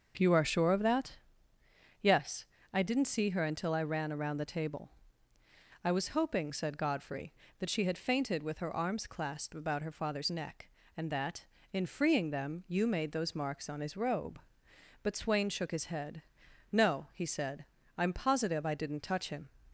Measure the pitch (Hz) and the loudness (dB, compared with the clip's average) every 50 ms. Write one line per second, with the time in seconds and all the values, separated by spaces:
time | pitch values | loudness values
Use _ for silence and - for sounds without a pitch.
0 | _ _ - - 185 180 175 160 151 - - 175 165 170 190 196 214 220 240 262 | _ _ 0 4 6 8 8 6 6 4 2 4 4 4 4 4 4 2 2 2
1 | - - - - - - - _ _ _ _ _ _ _ _ _ - - _ _ | 0 -4 -12 -18 -20 -20 -20 _ _ _ _ _ _ _ _ _ -20 -20 _ _
2 | - 202 185 143 143 - - - - _ _ _ - _ - 190 190 180 233 262 | 6 6 6 6 4 -2 -12 -12 -14 _ _ _ -20 _ 0 0 0 2 2 2
3 | 277 - - 233 208 208 180 190 160 156 156 - - 165 160 160 160 151 156 156 | 2 2 2 0 2 2 2 2 0 0 0 -2 0 0 0 0 0 0 0 0
4 | 156 151 151 147 151 147 147 147 147 - - 170 156 151 151 - - - - - | 0 -2 -2 -2 -2 -2 -2 -2 -4 -4 -2 -2 -2 -2 -4 -6 -10 -14 -20 -20
5 | - - _ _ _ _ _ _ _ _ - - - - - - - 180 180 190 | -20 -20 _ _ _ _ _ _ _ _ -20 -20 -20 -20 -20 -4 -2 0 0 2
6 | - - - 302 320 311 - 190 156 147 147 - - 151 147 147 156 147 143 139 | 0 0 0 0 0 2 0 -2 -2 -2 -4 -4 -4 -4 -2 -2 -2 0 -2 -2
7 | - - - - - - _ - - - _ _ 190 175 - - 196 180 180 - | -4 -8 -8 -8 -8 -10 _ -20 -20 -20 _ _ -4 -2 0 0 2 2 0 0
8 | - - 254 269 262 - 202 151 147 156 156 - 180 160 - - 165 180 208 220 | 0 0 2 2 2 0 -2 -2 -2 -4 -4 -4 -4 -4 -2 -2 -2 -2 -2 -4
9 | - - - - 160 143 151 156 - - - 160 156 160 147 143 151 160 156 - | -6 -8 -6 -6 -4 -4 -4 -8 -10 -10 -10 -8 -4 -4 -2 -2 -4 -6 -6 -4
10 | 165 151 143 143 139 - 175 165 147 139 - _ - - _ _ _ - _ - | -4 -4 -4 -2 -2 -2 -2 -2 -4 -8 -10 _ -20 -20 _ _ _ -14 _ -6
11 | 165 160 151 135 135 160 - - - _ _ - - _ - - 180 - - - | -4 -2 -2 -2 -2 -4 -6 -8 -18 _ _ -20 -16 _ -2 -2 -2 -2 0 2
12 | 285 320 330 233 170 156 147 139 135 143 156 175 180 - 175 190 214 240 220 165 | 4 4 4 4 2 0 -2 -2 -2 -4 -6 -8 -6 -2 0 2 2 2 2 0
13 | 156 151 151 160 165 165 - 160 143 139 143 - - - 147 147 147 147 - 190 | -2 -2 -2 -2 -2 -2 -2 -2 -2 -2 -4 -6 -8 -8 -6 -6 -6 -6 -4 -2
14 | 226 254 233 165 151 160 - - - - _ _ _ - - - - - - - | 0 0 0 0 -2 -6 -10 -12 -20 -20 _ _ _ -20 -20 -20 -20 -20 -20 -4
15 | _ 208 196 - - 220 214 208 202 202 - - 185 - - 156 - - 170 151 | _ -4 -4 -2 0 2 2 2 2 0 -2 -4 -4 -2 -2 -6 -4 -4 -6 -6
16 | 143 147 - 160 - _ _ _ - - - - - _ - 214 226 185 143 143 | -6 -8 -10 -14 -18 _ _ _ -20 -20 -20 -20 -10 _ 4 6 6 6 4 0
17 | 151 - - - 175 156 - - 143 131 143 147 143 _ _ _ _ - _ - | -6 -12 -6 -6 -6 -4 -2 -2 -2 -4 -4 -8 -14 _ _ _ _ -14 _ 0
18 | 175 180 175 - - 262 269 262 247 180 165 151 147 160 151 147 160 143 147 147 | 0 0 0 0 2 2 2 4 2 0 0 0 0 0 0 0 -2 -4 -4 -6
19 | - - 190 185 - - 151 147 160 131 - - - - | -2 -2 -2 -2 -2 -6 -8 -8 -10 -16 -20 -20 -20 -20